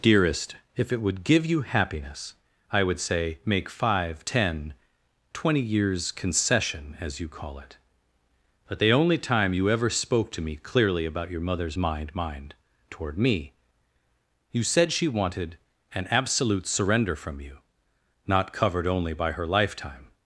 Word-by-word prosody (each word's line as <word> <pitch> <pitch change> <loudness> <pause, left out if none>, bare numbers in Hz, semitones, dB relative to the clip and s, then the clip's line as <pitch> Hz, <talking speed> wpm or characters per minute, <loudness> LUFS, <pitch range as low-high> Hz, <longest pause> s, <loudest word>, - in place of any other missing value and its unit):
Dearest, 100 -9 +4 0.2
if - - -2
it 125 -2 -1
would 95 -3 -2
give 160 - +5
you 165 -1 +1
happiness, 85 - -3 0.4
I 100 - +4
would 90 -2 0
say, 85 -2 -2
make 100 -5 0
five, 85 -4 -1
ten, 80 - -1 0.6
twenty 160 -3 +1
years' 100 -7 0
"concession," 75 +1 +1
as 75 -3 -7
you 85 - -6
call 75 -3 -12
it. 70 - -20 0.9
But - - -7
the 110 +2 +6
only 165 +5 +5
time 115 - +1
you 95 +2 +1
ever 115 +1 +2
spoke 115 -3 +1
to - - -6
me 80 -1 -6
clearly 90 - +1
about 85 +2 -6
your 85 -2 -6
mother's 90 -1 -4
mind 80 -4 -3
mind 75 -4 -7 0.4
toward 75 0 -9
me, 100 - 0 1.0
you 120 -1 -1
said 170 +8 +4
she 170 - +2
wanted 90 - -3 0.4
an 95 -1 -5
absolute 115 -7 +2
surrender 105 -3 +2
from 75 -1 -11
you, 70 0 -16 0.7
not 95 -1 +1
covered 90 -5 0
only 90 -3 -1
by 80 0 -1
her 85 +2 -5
lifetime. 100 +3 -1
90 Hz, 155 wpm, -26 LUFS, 80-110 Hz, 1.0 s, the